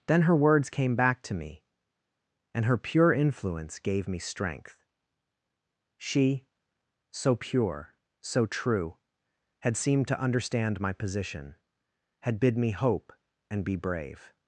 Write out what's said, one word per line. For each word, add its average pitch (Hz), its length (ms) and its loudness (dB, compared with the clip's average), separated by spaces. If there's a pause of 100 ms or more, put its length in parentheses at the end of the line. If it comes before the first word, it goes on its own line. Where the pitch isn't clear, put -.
Then 165 160 4
her 170 120 6
words 151 340 4
came 127 260 0
back 127 280 2
to - 100 -8
me, 78 300 -10 (920)
and 117 120 0
her 123 120 2
pure 165 340 4
influence 101 680 -2
gave 98 280 -2
me 92 120 -4
strength. - 640 -8 (1120)
She, 135 500 0 (640)
so 131 240 0
pure, 90 600 -2 (260)
so 117 260 0
true, 98 500 -2 (640)
had 117 160 -2
seemed 139 300 2
to - 140 -4
understand 117 580 -2
my 95 140 -2
position, 92 600 -6 (680)
had 117 180 -2
bid 123 180 2
me 117 140 0
hope 104 420 -2 (380)
and 101 140 -2
be 95 120 -2
brave. 82 560 -8 (140)